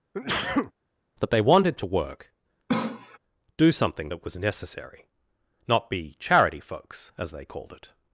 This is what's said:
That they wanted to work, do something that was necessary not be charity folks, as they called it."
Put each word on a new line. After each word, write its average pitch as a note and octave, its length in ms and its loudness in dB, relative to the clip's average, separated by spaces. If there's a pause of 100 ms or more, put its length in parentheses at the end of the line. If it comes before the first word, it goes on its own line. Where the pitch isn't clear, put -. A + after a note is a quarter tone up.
(1200)
That - 100 -2
they A2 120 4
wanted E3+ 360 6
to - 80 -6
work, D#2+ 460 -4 (1300)
do D#3+ 160 6
something E2 380 -2
that E2 160 -8
was F2 140 -10
necessary F2+ 680 -6 (640)
not A#2 220 2
be D#2+ 300 -6
charity F2+ 400 2
folks, - 580 -14
as - 140 -6
they C#2 140 -12
called - 280 -14
it." - 180 -20 (220)